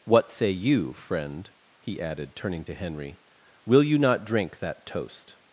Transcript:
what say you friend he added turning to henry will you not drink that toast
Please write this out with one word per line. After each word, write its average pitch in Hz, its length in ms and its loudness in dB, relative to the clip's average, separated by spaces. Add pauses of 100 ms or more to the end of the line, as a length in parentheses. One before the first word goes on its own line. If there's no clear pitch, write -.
what 113 280 4
say 110 180 0
you 95 440 0
friend 78 580 -6 (280)
he - 220 -8
added 76 340 -8
turning 85 300 -6
to 80 120 -10
henry 78 440 -8 (460)
will 131 180 8
you 151 160 2
not 127 260 2
drink 104 360 -2
that - 260 -8
toast - 480 -10 (180)